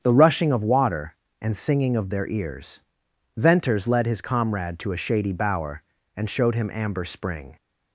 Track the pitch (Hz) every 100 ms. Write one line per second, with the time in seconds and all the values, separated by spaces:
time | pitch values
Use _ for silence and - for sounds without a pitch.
0 | 127 123 160 - 160 123 107 127 127 82
1 | 76 _ _ _ 110 104 - 143 131 120
2 | 95 98 98 107 82 65 - - _ _
3 | _ _ _ - 143 180 135 104 107 120
4 | 117 113 - 123 113 101 87 85 104 87
5 | - 110 101 87 104 92 76 73 _ _
6 | _ - 107 - 120 113 107 110 107 92
7 | 87 - 95 80 67 - _ _ _